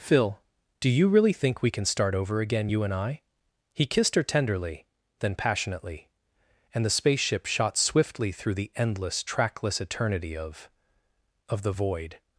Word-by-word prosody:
"Phil... 110 -9 +3 0.4
do 130 - +2
you 155 +10 +5
really 215 +1 +6
think 135 -8 -1
we 120 - +3
can 105 -3 -5
start 95 +1 +2
over 95 +3 -1
again 110 -1 -1
you 105 0 0
and 100 - -3
I?" 120 +11 -4 0.5
He 150 - +3
kissed 215 +7 +2
her 180 - +5
tenderly, 100 - -1 0.3
then 100 -2 -2
passionately. 90 -4 -3 0.7
And 115 - -1
the 105 - +3
spaceship 140 -3 +2
shot - - 0
swiftly 130 -9 +3
through 100 +3 -4
the 100 +2 -5
endless, 100 -7 -2
trackless - - -1
eternity 90 -8 -3
of 80 0 -11 0.8
of 115 -3 -3
the 105 -1 -1
void... 95 -5 -4
105 Hz, 160 wpm, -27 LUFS, 95-130 Hz, 0.8 s, really